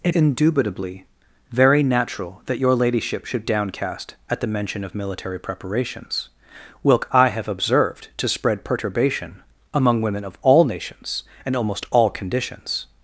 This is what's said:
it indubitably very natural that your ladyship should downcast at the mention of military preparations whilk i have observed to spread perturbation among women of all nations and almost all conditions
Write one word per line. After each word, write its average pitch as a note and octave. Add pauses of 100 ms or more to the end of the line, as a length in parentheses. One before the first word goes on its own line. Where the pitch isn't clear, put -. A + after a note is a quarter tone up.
it F3
indubitably B2+ (460)
very C3+
natural A#2+
that B2+
your B2+
ladyship A#2+
should A2
downcast G2+ (160)
at A#2+
the A2+
mention G#2
of F#2+
military F#2+
preparations - (560)
whilk C3
i B2+
have G#2
observed G#2+
to B2
spread G#2+
perturbation A2+ (300)
among B2
women G2+
of G2
all C#3
nations - (200)
and C3
almost G#2+
all A2+
conditions - (160)